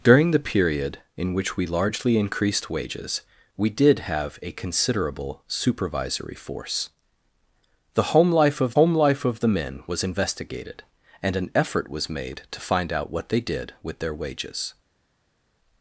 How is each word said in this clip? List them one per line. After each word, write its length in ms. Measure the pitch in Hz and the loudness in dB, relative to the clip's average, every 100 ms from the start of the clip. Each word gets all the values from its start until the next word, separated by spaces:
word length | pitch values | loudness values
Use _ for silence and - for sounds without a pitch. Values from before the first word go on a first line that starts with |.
During 280 | 120 131 170 | 10 8 8
the 80 | 151 | 0
period 580 | - 101 87 73 71 - _ | 2 2 2 2 -2 -6 _
in 200 | - 92 | -6 -2
which 200 | 90 95 | -2 -2
we 120 | - 87 | -4 -2
largely 500 | 85 101 107 123 113 | 0 0 0 2 2
increased 540 | 101 - 104 - - | 2 0 0 0 -4
wages 500 | 78 - - - - _ _ _ | -6 -6 -8 -8 -8 _ _ _
we 140 | - 107 | -2 -2
did 300 | 104 143 - | 4 4 4
have 400 | - 76 73 - | 0 -4 -4 -8
a 120 | 87 | -12
considerable 880 | - 92 80 - 113 76 69 69 - _ | -8 -4 -2 0 0 -2 -4 -8 -10 _
supervisory 880 | - - 120 87 73 65 - - | -2 -2 0 -4 -4 -4 -6 -8
force. 560 | - - 65 - - - _ _ _ _ _ _ _ _ _ _ | -12 -10 -10 -8 -8 -8 _ _ _ _ _ _ _ _ _ _
The 200 | - 104 | -2 4
home 180 | 151 175 | 4 6
life 300 | 165 147 143 | 6 4 2
of 140 | 127 143 | 0 4
home 180 | 165 | 4
life 320 | 160 147 139 127 | 6 2 2 0
of 140 | 113 | 2
the 80 | 113 | 2
men 340 | 92 67 67 - | 2 -2 -8 -6
was 160 | 87 | -4
investigated 840 | 95 87 92 - 73 62 - - _ _ _ - | -2 -2 -2 -4 -10 -10 -10 -16 _ _ _ -6
and 140 | 95 95 | -2 -2
an 160 | 92 | 0
effort 360 | - 156 - - | 0 0 -2 -2
was 180 | 76 - | -8 -6
made 360 | 76 65 64 - | -6 -8 -10 -14
to 100 | - | -14
find 320 | - 90 90 | -2 0 0
out 180 | 78 - | -4 -4
what 160 | 82 - | -6 -2
they 140 | 120 | -2
did 320 | 120 71 - - | -2 -6 -8 -10
with 180 | 80 78 | -10 -6
their 140 | 80 | -6
wages. 600 | 76 73 - - - - _ _ _ _ _ _ _ _ _ _ _ | -4 -8 -8 -10 -10 -12 _ _ _ _ _ _ _ _ _ _ _